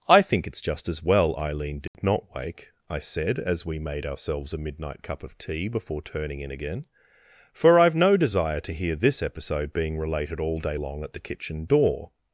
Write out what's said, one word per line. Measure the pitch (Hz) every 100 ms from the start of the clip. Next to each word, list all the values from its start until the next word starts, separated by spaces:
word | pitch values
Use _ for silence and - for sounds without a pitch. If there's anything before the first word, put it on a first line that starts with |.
| -
"I | 190
think | 190 101 -
it's | -
just | - 73 -
as | 80
well | 80 98 82 67
Eileen | 76 73 73 73
did | - -
not | 98 104 -
wake," | 65 73 - - _ _
I | 76
said, | - 82 80 -
as | - 85 82
we | 78
made | 78 73 71
ourselves | 69 - 73 71
a | 80
midnight | 76 73 78 -
cup | - 76
of | 73 -
tea | - 80 98
before | 117 - 76
turning | - 78 76 69
in | 69
again, | 69 73 101 - _ _ _ _ _ _
"for | - 165 170
I've | 170 160
no | 185 196
desire | 143 95 80 76
to | -
hear | 80 87
this | 78 120 -
episode | 78 80 - 76 73
being | 82 80 78
related | 78 78 73 76
all | 80 80
day | 78
long | 73 71 73
at | 76
the | -
kitchen | - - - 80
door!" | 85 151 120 69 - _ _